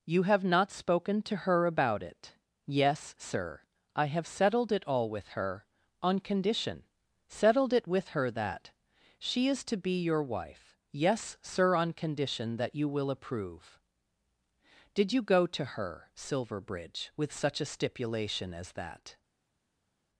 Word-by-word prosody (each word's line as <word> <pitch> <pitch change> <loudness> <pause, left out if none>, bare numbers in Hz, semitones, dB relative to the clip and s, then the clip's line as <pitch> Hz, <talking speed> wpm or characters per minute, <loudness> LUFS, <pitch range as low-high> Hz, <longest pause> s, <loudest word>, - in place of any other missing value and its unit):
"You 175 +3 +3
have 200 +1 +5
not 190 +1 +5
spoken 185 +4 +1
to 210 - -3
her 175 -1 +5
about 155 - +2
it?" 85 - -14 0.3
"Yes, 140 +1 +2
sir; - - -6 0.3
I 150 +1 +3
have 165 +3 -2
settled 230 +6 +3
it 200 -3 +2
all 125 -6 0
with 105 -3 -7
her, 95 +2 -4 0.3
on 185 +2 +3
condition" 200 +2 -1 0.4
"Settled 245 +5 +5
it 240 -6 +3
with 185 +1 -1
her 130 -5 0
that 105 -3 -5 0.5
she 255 +2 +1
is 275 -2 0
to 230 - -2
be 185 -1 -1
your 160 -3 +2
wife!" 125 -6 -8 0.2
"Yes, 180 +10 +1
sir, 185 -1 +3
on 165 0 +2
condition 140 -8 -3
that 120 +4 -3
you 150 0 +1
will 140 -1 -1
approve." 105 -10 -8 1.1
"Did 205 +1 +3
you 265 - +4
go 185 -5 +5
to 160 -3 -4
her, 110 - -8
Silverbridge, 105 - -6
with 150 -2 -2
such 145 +1 -1
a 150 - -2
stipulation 110 - -3
as 85 +1 -12
that?" - - -11
155 Hz, 150 wpm, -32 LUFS, 120-190 Hz, 1.1 s, have